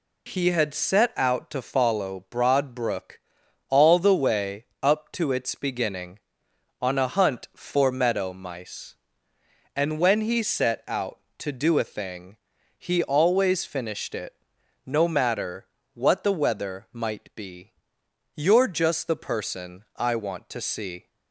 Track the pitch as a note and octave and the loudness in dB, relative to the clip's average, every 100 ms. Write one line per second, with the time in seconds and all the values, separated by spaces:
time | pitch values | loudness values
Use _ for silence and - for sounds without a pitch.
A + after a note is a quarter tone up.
0 | _ _ - F#3 F3 F3 D3+ - - G3 | _ _ -8 0 0 2 0 -2 0 2
1 | A#3 - C3 B2+ - C#3 - C3+ A#2+ G#2+ | 2 2 0 0 -4 -8 -2 2 2 2
2 | F#2+ F#2+ _ A#2+ B2 C3+ C#3 A#2+ A2+ F#2+ | -2 -8 _ 0 4 2 0 -6 -4 -4
3 | _ - _ _ _ _ _ C3+ D#3 F3 | _ -20 _ _ _ _ _ 6 8 6
4 | F#3+ F#3 C3 G#2+ G2 G2+ _ _ C3+ D3+ | 4 4 2 2 -2 -6 _ _ 0 0
5 | _ - D3+ B2+ - - C#3+ B2 A2 F#2 | _ -4 -2 0 -4 -6 -6 -2 -4 -4
6 | F2+ F#2 _ _ _ _ _ _ B2+ C#3 | -10 -16 _ _ _ _ _ _ -2 0
7 | C3 F#3+ F3 B2 - _ - C#3+ C3+ C3 | 0 2 2 0 -12 _ -2 2 2 2
8 | B2 A2 F#2+ F#2 F#2 F2 F2+ - - _ | 0 0 -4 -6 -10 -12 -14 -16 -18 _
9 | _ _ _ _ _ _ _ - C#3+ D#3 | _ _ _ _ _ _ _ -4 -2 2
10 | F3 G#3+ A3 A#3 A3 - B2 A2+ - A2 | 2 2 0 -2 -2 0 0 -2 -4 -4
11 | F#2+ - _ _ D3+ B2+ D3+ D3+ A#2 - | -4 -10 _ _ -8 -2 2 2 0 -6
12 | F#2+ F2+ F#2 G#2+ _ _ _ _ - F3+ | -8 -10 -14 -20 _ _ _ _ -2 -2
13 | - C#3 E3+ F#3+ F#3+ F#3 - C#3 A2+ G#2 | 2 2 4 2 2 0 -4 -6 -6 -8
14 | - G2+ F2+ _ _ _ _ _ - C#3+ | -8 -8 -10 _ _ _ _ _ -2 0
15 | E3+ D#3 B2 G#2+ F#2 F#2 _ _ _ A#2 | 2 2 0 -2 -4 -8 _ _ _ 0
16 | C3+ F#3 G3+ F#3 C#3 G#2+ G2+ F#2+ _ A#2 | 2 2 0 0 0 0 -4 -8 _ -6
17 | A2+ A2 - - G2 F2+ - _ _ _ | -4 -6 -12 -12 -10 -12 -18 _ _ _
18 | _ _ _ - D3+ A3+ B3+ E3 E3 D#3+ | _ _ _ -4 4 4 4 0 0 0
19 | - D#3+ - A2+ - F#2 F2+ F#2 _ - | -4 -4 -2 -4 -4 -10 -10 -14 _ -4
20 | A#2+ A#2 G2+ F#2 _ B2 - - G2 F2 | -2 -2 -4 -8 _ -10 -8 -6 -6 -8
21 | _ _ _ | _ _ _